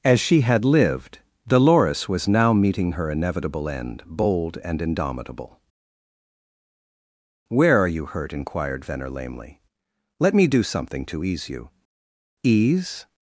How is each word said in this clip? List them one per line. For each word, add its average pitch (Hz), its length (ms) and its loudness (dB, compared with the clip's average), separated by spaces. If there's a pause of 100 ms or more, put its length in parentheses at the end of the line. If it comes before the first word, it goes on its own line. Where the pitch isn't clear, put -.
As 127 160 4
she 160 220 2
had 117 240 2
lived, 117 540 0 (280)
Dolores 127 600 4
was 90 180 -2
now 113 260 4
meeting 98 400 2
her 80 180 -4
inevitable 76 580 -4
end, 62 380 -10
bold 85 560 -2
and 82 180 -4
indomitable. 67 800 -6 (1900)
"Where 131 320 4
are 92 60 2
you 82 200 -4
hurt?" 76 260 -8
inquired 69 520 -8
Venner 65 240 -8
lamely. 64 520 -12 (580)
"Let 185 160 2
me 190 140 6
do 123 160 4
something 67 400 -6
to 80 180 -6
ease 90 260 -4
you." 62 220 -12 (720)
"Ease?" 127 640 2 (180)